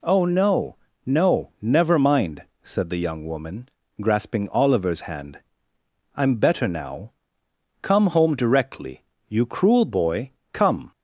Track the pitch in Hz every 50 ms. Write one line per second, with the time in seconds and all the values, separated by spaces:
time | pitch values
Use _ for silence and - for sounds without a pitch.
0 | - - 190 196 175 180 175 180 196 208 190 131 80 65 - _ _ _ _ _
1 | _ 127 135 156 185 190 143 92 82 - _ _ 107 113 135 160 170 156 175 151
2 | 135 143 147 135 104 82 76 73 - _ _ _ _ - - 107 90 82 90 87
3 | 85 82 80 80 76 80 80 78 78 80 90 117 127 _ _ _ _ _ _ -
4 | 101 110 104 107 - - - 104 101 - - 117 139 139 135 104 90 90 85 -
5 | - - 82 73 71 71 73 - _ _ _ _ _ _ _ _ _ _ _ _
6 | _ _ _ - 143 135 127 110 120 156 175 - 127 98 85 80 71 67 67 76
7 | 101 117 _ _ _ _ _ _ _ _ _ _ _ _ _ _ - - 196 208
8 | 214 180 - 165 160 160 147 - 127 117 127 135 127 _ - - - 65 65 -
9 | _ _ _ _ _ _ 110 110 120 - - - - 208 240 247 220 135 101 95
10 | 85 82 82 98 131 - _ _ _ _ - - 214 180 117 73 60 - _ _